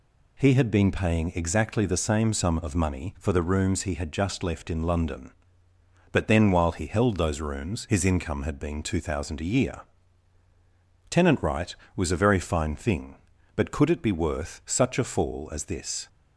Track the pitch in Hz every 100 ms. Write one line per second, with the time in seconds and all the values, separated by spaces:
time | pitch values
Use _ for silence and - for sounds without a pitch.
0 | _ _ _ - 135 131 120 107 98 90
1 | 90 82 82 90 82 107 110 - 98 90
2 | - 107 113 104 90 82 82 80 80 67
3 | 85 - - 87 82 95 95 95 98 87
4 | 85 - 98 - 92 80 - 82 82 85
5 | 80 65 64 _ _ _ _ _ _ _
6 | _ 95 85 110 104 90 85 - 78 104
7 | 123 90 80 76 78 69 73 117 - 101
8 | 95 90 - 71 73 69 73 76 - 87
9 | - 73 73 78 82 131 82 - - _
10 | _ _ _ _ _ _ _ _ _ _
11 | _ 170 180 131 85 71 90 - - -
12 | 85 87 101 95 - 87 78 73 - 80
13 | 65 - _ _ _ - - - 147 160
14 | 113 82 82 67 82 - - - 123 -
15 | 120 - 71 64 76 76 - 73 - -
16 | - _ _